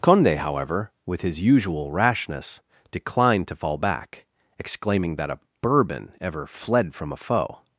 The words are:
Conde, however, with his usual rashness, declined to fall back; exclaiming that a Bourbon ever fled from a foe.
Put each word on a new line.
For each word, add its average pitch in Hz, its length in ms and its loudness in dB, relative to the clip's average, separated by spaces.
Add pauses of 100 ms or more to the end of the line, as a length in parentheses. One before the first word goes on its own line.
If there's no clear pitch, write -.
Conde, 147 380 6
however, 73 520 -4 (140)
with 90 160 -4
his 82 180 -4
usual 92 520 2
rashness, 95 680 -2 (300)
declined 110 580 0
to 90 80 -8
fall 76 220 -4
back; 76 480 -6 (320)
exclaiming 90 600 -2
that 73 120 -4
a 69 100 -8 (220)
Bourbon 95 600 0
ever 80 260 -6
fled 110 460 0
from 73 180 -8
a 69 60 -8
foe. 92 420 -4 (180)